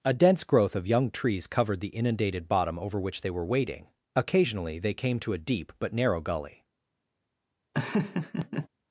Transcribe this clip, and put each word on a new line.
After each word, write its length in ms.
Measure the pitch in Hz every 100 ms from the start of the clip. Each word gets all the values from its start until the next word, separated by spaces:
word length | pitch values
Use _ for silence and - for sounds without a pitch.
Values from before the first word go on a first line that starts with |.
A 120 | 135
dense 280 | 127 175 185
growth 320 | - 131 101
of 120 | 101 92
young 240 | 117 131
trees 340 | - 123 95
covered 340 | - - 107 95
the 140 | 98
inundated 540 | 113 120 110 104 90 85
bottom 320 | 98 82 85
over 200 | 98 101
which 220 | 95 -
they 80 | 95
were 160 | 87
wading. 400 | 85 127 110 69 - _ _
Occasionally 640 | - - 185 156 107 82 80
they 160 | 104
came 240 | 101 127 120
to 140 | 113
a 100 | 110
deep 280 | 80 107 78 -
but 160 | 101
narrow 280 | 113 123 85
gully. 380 | 80 82 73 - _ _ _ _ _ _ _ _ _ _ _ - - 208 - 180 151 - 165 - 151 _ _